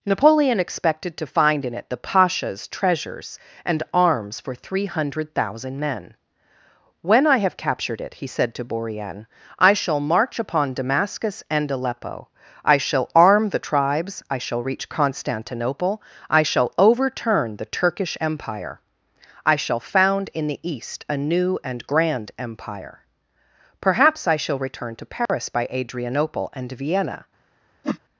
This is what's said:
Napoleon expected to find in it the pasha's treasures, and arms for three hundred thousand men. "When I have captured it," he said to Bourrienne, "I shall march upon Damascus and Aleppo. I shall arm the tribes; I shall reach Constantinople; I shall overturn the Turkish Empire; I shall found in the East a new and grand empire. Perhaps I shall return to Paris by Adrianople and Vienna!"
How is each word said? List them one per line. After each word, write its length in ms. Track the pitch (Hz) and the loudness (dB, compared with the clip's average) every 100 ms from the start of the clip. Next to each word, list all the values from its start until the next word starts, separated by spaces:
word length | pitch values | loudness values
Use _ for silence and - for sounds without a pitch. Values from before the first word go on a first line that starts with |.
Napoleon 560 | - 196 302 311 285 214 | 0 6 6 6 4 2
expected 560 | 175 - 165 156 175 - | -2 0 -2 0 -6 -6
to 100 | 147 | -2
find 360 | - 151 151 | 4 4 4
in 120 | 131 | -2
it 160 | 117 - | -6 -6
the 80 | 120 | -8
pasha's 680 | - 190 180 - 120 101 - | 0 4 4 2 -4 -6 -10
treasures, 720 | - 190 160 98 - - - - - - | -2 0 0 -4 -10 -14 -18 -20 -10 -4
and 180 | 156 - | -2 0
arms 480 | 175 180 131 104 - | 2 4 2 -4 -10
for 160 | - 123 | -10 -10
three 300 | - 190 202 | -6 -4 -2
hundred 500 | 170 147 156 156 - | -2 -2 -4 -4 -2
thousand 420 | 107 110 131 135 | -2 -4 -8 -4
men. 380 | 151 113 87 - _ _ _ _ _ _ _ _ | -4 -4 -8 -20 _ _ _ _ _ _ _ _
"When 260 | 170 226 302 | 2 4 6
I 100 | 254 | 4
have 200 | 196 - | 2 0
captured 420 | 156 127 - 110 | -2 -2 -4 -6
it," 140 | 76 - | -8 -8
he 120 | 135 | -8
said 260 | - 120 | -2 -2
to 100 | 117 | -2
Bourrienne, 640 | 123 117 113 107 101 92 113 _ - - | -6 -4 -4 -6 -8 -10 -14 _ -20 4
"I 160 | 185 | 4
shall 260 | 208 - 147 | 4 0 -2
march 400 | 147 175 254 - | 2 2 2 -4
upon 320 | 214 165 139 | -2 0 0
Damascus 720 | 131 127 139 196 - 214 - - | -2 -2 0 -2 -4 -6 -6 -4
and 200 | 151 147 | -4 -2
Aleppo. 600 | 131 127 120 - - - _ - - | -2 -4 -4 -8 -10 -14 _ -20 -4
I 140 | - 143 | 2 4
shall 320 | - 131 - | 4 0 4
arm 360 | 165 180 208 214 | 8 8 8 2
the 100 | 151 | -2
tribes; 640 | - 147 139 147 180 - _ | 0 0 2 0 -4 -10 _
I 80 | 131 | -6
shall 260 | - 120 | -4 -4
reach 260 | 127 139 - | -4 -6 -6
Constantinople; 1120 | - 143 131 - 113 - 120 120 139 180 214 - - - | 0 0 0 -6 -6 -6 -4 -4 -2 -2 -4 -10 -20 2
I 140 | 156 | 2
shall 280 | 151 139 123 - | 4 2 2 6
overturn 800 | 208 240 262 - 233 190 117 104 | 6 6 0 -2 0 0 0 -6
the 100 | 107 | -8
Turkish 500 | - 180 - 180 - | -2 -2 0 -6 -2
Empire; 600 | 156 151 - 107 82 - _ _ _ _ - - | -4 -4 -6 -8 -8 -12 _ _ _ _ -20 -2
I 120 | - 151 | 0 0
shall 240 | - 120 | 0 -2
found 500 | - 190 190 196 196 | 0 2 4 2 -4
in 140 | 160 151 | -4 -4
the 140 | 143 | -4
East 440 | 170 143 - - - | -6 -6 -10 -14 -6
a 80 | 143 | -4
new 400 | 147 175 180 185 | 0 0 0 -2
and 200 | 135 123 - | -4 -8 -2
grand 420 | 151 165 131 107 - | 0 2 -2 -6 -8
empire. 600 | 123 110 - 101 71 - _ _ _ _ _ _ _ _ | -10 -8 -10 -10 -12 -18 _ _ _ _ _ _ _ _
Perhaps 480 | 196 180 294 - - | -2 4 2 2 0
I 80 | 156 | 0
shall 240 | - 135 | 0 -2
return 340 | 135 - 120 | -4 -6 -10
to 120 | 117 117 | -10 -14
Paris 440 | - 240 143 - | -6 -2 -2 -2
by 180 | 120 120 | -4 -2
Adrianople 760 | 131 123 123 120 135 151 - 95 | -4 -6 -6 -4 -2 -2 -4 -6
and 160 | 135 127 | -8 -10
Vienna!" 560 | 123 139 185 156 87 - _ _ _ _ _ - - _ | -6 -2 -2 -2 -6 -14 _ _ _ _ _ -8 -8 _